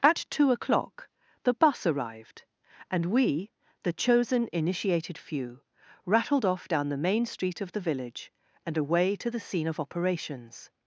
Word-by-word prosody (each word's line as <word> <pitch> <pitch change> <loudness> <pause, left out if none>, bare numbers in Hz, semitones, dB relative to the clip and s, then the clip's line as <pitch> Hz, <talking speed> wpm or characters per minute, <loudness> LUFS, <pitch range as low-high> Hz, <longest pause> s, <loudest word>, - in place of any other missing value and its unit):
At 310 +4 +6
two 290 -3 +4
o'clock - - -1 0.3
the 250 - +4
bus 290 0 +4
arrived, 115 -9 -3 0.4
and 175 -2 0
we, 210 - +2 0.3
the 175 - 0
chosen 240 +2 +3
initiated 170 0 -1
few, 130 -3 -7 0.4
rattled 230 +7 +3
off 185 -2 0
down 145 -4 0
the 140 - -2
main 200 +10 +2
street 185 -5 -4
of 195 -3 -6
the 210 - -2
village 130 - -5 0.3
and 165 -1 -5
away 170 +6 +2
to 235 - -3
the 235 -1 -4
scene 170 -7 -3
of 160 -1 -2
operations. 150 -7 -4
180 Hz, 155 wpm, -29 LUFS, 155-230 Hz, 0.4 s, At